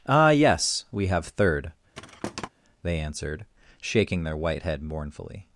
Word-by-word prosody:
"Ah! 155 +3 +8
yes, 150 0 +5
we 100 -1 -2
have 85 -3 -1
third," 80 -9 0 1.1
they 85 -1 -2
answered, 75 0 -7 0.3
shaking 90 -3 0
their 80 -1 -5
white 80 -2 -3
head 80 -4 -4
mournfully. 75 +5 -11
80 Hz, 130 wpm, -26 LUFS, 75-100 Hz, 1.1 s, Ah